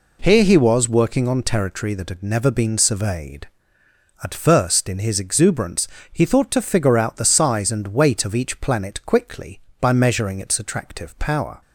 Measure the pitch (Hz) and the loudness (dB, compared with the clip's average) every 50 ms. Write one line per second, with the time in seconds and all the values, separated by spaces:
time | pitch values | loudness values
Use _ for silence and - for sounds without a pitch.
0 | _ _ _ _ - 165 208 233 214 185 202 160 127 113 113 127 120 110 113 117 | _ _ _ _ 4 4 6 6 6 6 6 6 6 6 4 2 0 2 2 2
1 | 117 110 - 131 127 120 127 131 120 - - 107 98 92 _ - - 104 104 95 | 2 2 0 -2 0 0 -2 0 0 0 0 0 -2 -4 _ -6 -6 -6 -6 -6
2 | 87 - 95 90 101 101 110 117 113 139 113 123 117 110 110 107 - - 110 95 | -8 -10 -10 -8 -6 -4 -2 0 0 0 0 0 -2 -2 0 0 0 0 0 -2
3 | 107 104 92 82 73 67 69 71 - - _ _ _ _ _ _ _ _ _ _ | -2 -4 -4 -6 -8 -12 -14 -16 -18 -20 _ _ _ _ _ _ _ _ _ _
4 | _ _ _ _ - - - - - 151 170 147 92 85 - - - - 92 95 | _ _ _ _ -12 -12 -12 -2 2 4 4 4 2 0 -2 -4 -2 -4 -8 -4
5 | 104 113 104 95 98 92 - - 160 202 175 120 98 85 58 - - - - - | -4 -4 -4 -4 -6 -4 0 2 4 4 2 0 -6 -6 -6 -8 -8 -8 -12 -20
6 | - - - - 170 - - 262 277 - - 262 - - - 185 139 139 120 113 | -20 -14 -2 -2 0 2 2 2 2 0 -2 -4 -2 0 -2 2 2 4 2 2
7 | 110 120 - - 113 - - - 160 139 117 107 101 - 117 107 101 98 98 123 | 0 -2 -6 -4 -2 0 2 2 2 0 0 -2 -2 -4 -4 -6 -6 -4 0 2
8 | 156 151 110 - - 104 95 120 131 - - _ - - 127 107 95 98 - - | 2 2 2 0 -4 -4 -4 -4 -4 -4 -8 _ -4 -2 -2 -2 -4 -8 -10 -12
9 | _ - - - - - - - 90 - 95 - - - _ _ - 123 123 123 | _ 0 0 0 0 -2 -16 -16 -14 -16 -18 -20 -20 -20 _ _ 0 2 2 4
10 | 123 123 113 - 110 98 95 95 98 - - - 107 - - 110 - _ - - | 2 2 2 0 -4 -4 -6 -8 -6 -6 -6 -6 -6 -8 -10 -10 -12 _ -14 -14
11 | 87 82 - - - - 151 147 110 - - - _ _ | -14 -14 -8 -6 -4 -2 -2 -2 -4 -6 -10 -16 _ _